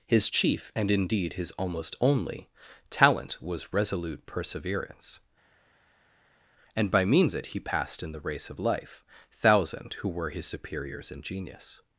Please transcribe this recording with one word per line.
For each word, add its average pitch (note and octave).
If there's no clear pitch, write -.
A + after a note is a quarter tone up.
His A2+
chief -
and G#2+
indeed G2
his F2
almost F2
only B2+
talent C3+
was E2+
resolute F2
perseverance, -
and G#2
by F#2+
means B2+
it C#2+
he -
passed -
in E2
the D#2+
race D2+
of D2
life -
thousand -
who G#2
were E2
his E2
superiors C#2+
in D2
genius. -